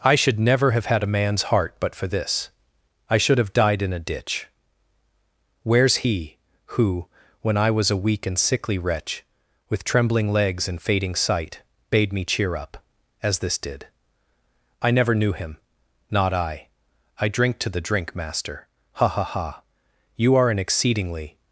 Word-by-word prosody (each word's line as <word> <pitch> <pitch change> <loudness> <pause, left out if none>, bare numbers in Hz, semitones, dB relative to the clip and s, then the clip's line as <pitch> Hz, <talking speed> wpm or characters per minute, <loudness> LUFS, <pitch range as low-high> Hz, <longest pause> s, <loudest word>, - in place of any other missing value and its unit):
I 130 +2 +7
should 130 -5 +3
never 130 +4 +4
have 115 -2 0
had 110 -3 +2
a 105 0 -1
man's 100 -1 +1
heart - - +1
but - - -2
for - - -6
this. - - -2 0.6
I 110 - +5
should 135 +4 +4
have 110 -5 +1
died 105 -1 +3
in 95 -2 -2
a 90 - -4
ditch. 80 - -5 1.2
Where's 125 +2 +4
he 95 -10 -2 0.3
who 90 -7 0 0.3
when 110 -2 0
I 110 +2 +3
was 110 -2 +3
a 100 - +1
weak 105 +2 -1
and 95 -1 -4
sickly 110 -3 +2
wretch, 85 -3 -4 0.5
with - - -3
trembling 115 -3 +2
legs 95 -3 +1
and 85 -3 -7
fading 95 -4 -1
sight, 85 -2 -1 0.3
bade 105 -2 +3
me 95 -2 -3
cheer 95 -2 0
up, - - -12 0.4
as 105 -3 +2
this - - -1
did? 70 0 -10 1.0
I 120 - +3
never 120 -2 +4
knew 105 -1 +1
him; 80 -2 -9 0.5
not 95 -2 +1
I. 80 -4 -4 0.5
I 105 - +1
drink 120 +3 +1
to - - -2
the 90 - -4
drink, 90 0 -3
master. 80 -4 -6 0.3
Ha - - +3
ha - - -2
ha! - - -7 0.5
'You 125 +3 +4
are 125 -2 +5
an 100 -3 0
exceedingly 90 - -1
105 Hz, 170 wpm, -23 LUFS, 90-115 Hz, 1.2 s, I